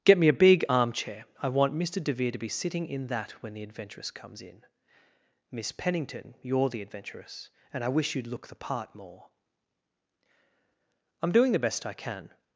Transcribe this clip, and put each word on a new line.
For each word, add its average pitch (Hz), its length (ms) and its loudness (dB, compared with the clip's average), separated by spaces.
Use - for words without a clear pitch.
"Get 196 140 10
me 170 100 6
a 147 60 8
big 185 360 8
armchair. 117 560 0
I 139 60 -2
want 135 240 2
Mister 165 260 -4
DeVere 127 320 -2
to 110 80 -10
be 113 80 -6
sitting 170 400 -6
in 135 220 -6
that 113 240 -6
when 107 100 -10
the 107 100 -10
adventuress 104 480 -12
comes 104 300 -16
in. 92 240 -18
Miss 117 220 -8
Pennington, 135 720 -6
you're 131 260 0
the 113 140 -6
adventuress, - 680 -14
and 127 100 -6
I 123 60 0
wish 143 260 0
you'd 120 120 -4
look 117 200 -10
the - 80 -16
part - 380 -8
more." 95 380 -18
"I'm 170 80 0
doing 247 200 6
the 143 140 2
best - 220 -2
I 101 80 -8
can." 95 340 -8